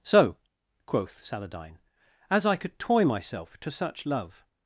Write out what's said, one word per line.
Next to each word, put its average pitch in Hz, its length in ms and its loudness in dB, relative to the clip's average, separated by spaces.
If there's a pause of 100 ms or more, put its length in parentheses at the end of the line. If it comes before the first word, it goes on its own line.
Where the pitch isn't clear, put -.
"So," 165 340 4 (500)
quoth - 340 -2
Saladyne, 85 560 -12 (540)
"as 202 120 2
I 202 120 2
could - 240 -10
toy 233 260 2
myself 101 540 -4
to - 100 -8
such - 380 -8
love." 110 360 -6 (220)